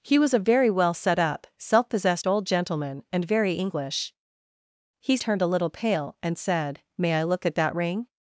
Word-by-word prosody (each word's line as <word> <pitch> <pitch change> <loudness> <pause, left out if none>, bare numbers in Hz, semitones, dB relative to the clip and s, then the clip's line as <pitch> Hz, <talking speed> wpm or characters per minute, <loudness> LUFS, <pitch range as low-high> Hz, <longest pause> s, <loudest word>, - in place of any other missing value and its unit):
He 285 - +3
was 290 -2 +4
a 245 - +6
very 235 +4 +4
well 180 -4 +3
set 175 +1 0
up, 165 -3 -1
self 235 +2 +3
possessed 185 -4 0
old 195 +1 +1
gentleman, 160 -7 -2
and 180 -1 -1
very 210 -2 +1
English. 160 -6 -3 0.9
He 265 -1 +1
turned 215 -5 -1
a - - +4
little 175 -1 0
pale, 195 -6 -2
and 170 -1 -3
said, 160 -6 -2 0.2
"May 170 -2 +1
I 160 0 +1
look 180 +2 -2
at 170 - -1
that 160 -1 +1
ring?" 175 +7 -3
180 Hz, 195 wpm, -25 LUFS, 170-210 Hz, 0.9 s, a